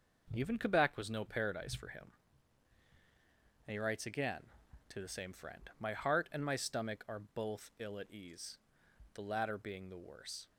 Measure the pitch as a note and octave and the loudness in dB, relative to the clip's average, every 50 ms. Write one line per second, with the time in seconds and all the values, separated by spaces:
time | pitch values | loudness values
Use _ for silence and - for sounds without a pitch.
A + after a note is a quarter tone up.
0 | _ _ _ _ _ - - A2+ C3+ F#3 A#3+ A3 - A3 F#3+ E3 D3 C#3 - - | _ _ _ _ _ -4 0 0 2 2 2 2 4 8 10 10 8 8 6 -2
1 | G#2 G#2 A2 G#2+ G#2+ - - A#2 A2 G#2 F#2 E2+ - - - - - - - - | -2 0 0 -2 -2 0 2 2 2 2 2 -2 -4 -4 -4 -4 -6 -8 -10 -10
2 | - - - _ _ _ - - _ _ _ _ _ _ - - - - - - | -12 -14 -20 _ _ _ -20 -20 _ _ _ _ _ _ -20 -20 -20 -20 -20 -20
3 | - - _ _ _ - _ _ _ - _ _ - - G#2+ G#2 A2 A2 A2 - | -20 -20 _ _ _ -20 _ _ _ -20 _ _ -6 -4 -2 2 2 2 2 2
4 | - A#2 G#2 C#3+ C#3 B2 F2+ D2+ - - - - - - - - - - - G#2 | -2 -2 2 2 2 2 2 -2 -6 -14 -20 -20 -20 -20 -20 -20 -18 -8 -6 -6
5 | F#2+ F2+ - - F#2+ F#2 F#2 - - D2+ - - - - - - A2 G#2+ G#2+ - | -6 -4 -4 -4 -4 -4 -6 -8 -10 -10 -10 -10 -14 -16 -10 -4 -2 -2 -2 2
6 | - C#3 D3 E3+ E3 - - D3 C#3+ C#3+ C#3 B2+ - - - A#2+ A2+ A2+ G#2+ - | 4 4 4 4 4 0 -2 0 2 2 2 2 0 0 0 0 0 0 -2 -4
7 | - - A2 G#2 G#2 - _ A#2 A2 A2 G#2+ G2+ - - _ - A2+ G#2 G2+ G2+ | -6 -6 -6 -6 -6 -6 _ 0 0 0 0 -2 -6 -14 _ -6 -6 -4 -4 -6
8 | G2 - G2+ G#2 F#2 F2 E2 - - - - - _ _ _ _ - - - - | -6 -6 -8 -10 -10 -10 -10 -10 -10 -10 -10 -14 _ _ _ _ -20 -20 -20 -20
9 | - - _ - G2+ G2+ G#2+ A2 A2+ A2 G#2+ G2+ G#2 G#2+ G2 F#2 F#2+ F#2 F#2 F2 | -20 -12 _ -6 -2 0 2 2 2 2 0 -2 -4 -4 -6 -6 -6 -8 -8 -10
10 | F2+ F2+ D2 - - - - - - - _ | -10 -12 -14 -12 -10 -8 -8 -8 -10 -12 _